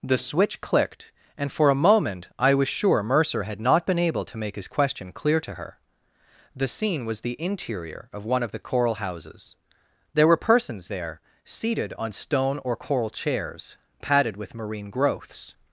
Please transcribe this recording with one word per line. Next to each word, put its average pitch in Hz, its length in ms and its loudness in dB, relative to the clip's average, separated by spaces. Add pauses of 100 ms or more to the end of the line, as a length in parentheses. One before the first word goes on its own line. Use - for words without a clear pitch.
The 131 140 2
switch - 440 2
clicked, - 500 0 (260)
and 143 140 -4
for 147 180 4
a 139 160 4
moment 143 420 2 (120)
I 139 160 4
was 139 120 2
sure 156 360 2
Mercer 127 400 2
had 101 160 -6
not 131 260 4
been 175 140 2
able 143 260 0
to - 120 -10
make 107 180 -6
his 98 120 -8
question 135 440 -2
clear 151 300 0
to - 120 -10
her. 85 240 -12 (800)
The 131 120 -2
scene 170 380 -2
was 110 160 -4
the 120 180 -4
interior 95 720 -6
of 104 140 -10
one 123 160 0
of 117 100 -4
the 120 60 -8
coral 120 380 0
houses. 90 640 -8 (580)
There 151 100 6
were 160 120 6
persons 143 500 0
there, 85 340 -6 (220)
seated 139 560 -2
on 113 140 -4
stone 135 520 0
or 123 100 0
coral 117 360 0
chairs, 87 680 -4 (240)
padded 135 360 2
with 104 180 -10
marine 107 340 -6
growths. 117 640 -2 (200)